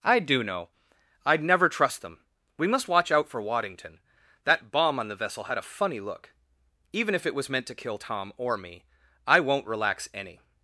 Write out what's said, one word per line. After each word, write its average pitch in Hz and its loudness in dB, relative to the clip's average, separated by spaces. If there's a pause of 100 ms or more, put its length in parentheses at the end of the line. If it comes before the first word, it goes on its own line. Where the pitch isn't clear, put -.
"I 247 4
do 139 2
know. 90 -6 (560)
I'd 151 4
never 180 4
trust - 0
them. 82 -16 (360)
We 165 0
must 247 0
watch 175 4
out 151 4
for 120 -6
Waddington. 104 -6 (440)
That 147 0
bomb 151 2
on 110 -4
the 104 -8
vessel 104 -8
had 123 -2
a 95 -4
funny 175 -4
look, 98 -10 (600)
even 208 -2
if 175 -2
it 160 -2
was 135 -4
meant 131 -4
to 123 -12
kill 110 -8
Tom 101 -8
or 123 -2
me. 87 -14 (440)
I 156 8
won't 139 2
relax 107 -2
any." 98 -14 (240)